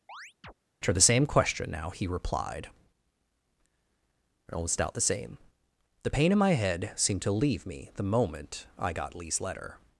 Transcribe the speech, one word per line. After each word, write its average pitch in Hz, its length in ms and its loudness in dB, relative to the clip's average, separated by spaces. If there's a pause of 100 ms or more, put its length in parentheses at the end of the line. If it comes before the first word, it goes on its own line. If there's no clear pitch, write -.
(840)
To 101 100 2
the 90 80 2
same 123 260 6
question - 440 0
now 80 200 -6
he - 160 -4
replied:" 76 640 -4 (1800)
almost 85 280 -2
out - 140 -2
the 120 60 -4
same - 380 -2 (640)
The 120 80 0
pain 156 240 4
in 208 60 6
my 196 140 6
head 98 420 0
seemed - 280 0
to 104 80 2
leave 117 360 2
me 73 300 -12
the 113 60 -4
moment 95 640 -2 (120)
I - 140 -2
got 80 220 -6
Lee's 85 260 -6
letter." - 380 -8 (200)